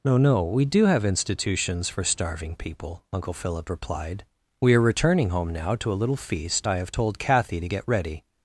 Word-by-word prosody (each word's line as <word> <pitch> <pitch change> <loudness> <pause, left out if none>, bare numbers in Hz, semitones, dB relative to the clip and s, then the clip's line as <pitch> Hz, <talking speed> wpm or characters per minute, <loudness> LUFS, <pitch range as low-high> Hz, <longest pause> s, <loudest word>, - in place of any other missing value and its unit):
"No, 130 -3 +4
no, 130 -7 +5
we 125 +11 +1
do 205 +10 +5
have 175 - +4
institutions 95 -2 -1
for - - -5
starving 80 0 -2
people," 85 +1 -11
Uncle 90 -2 -5
Philip 85 -1 -7
replied. 90 +5 -7 0.3
"We 125 -1 +6
are 120 - +7
returning 155 - +3
home 85 -2 -3
now 85 +8 -3
to 110 -2 -3
a 95 - -4
little 120 +5 0
feast 85 - -3
I 95 -3 0
have 90 0 -7
told 110 -4 -2
Kathy 125 -10 +2
to 90 - -6
get 100 +3 -5
ready. 85 -10 -2
95 Hz, 200 wpm, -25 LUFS, 85-120 Hz, 0.3 s, are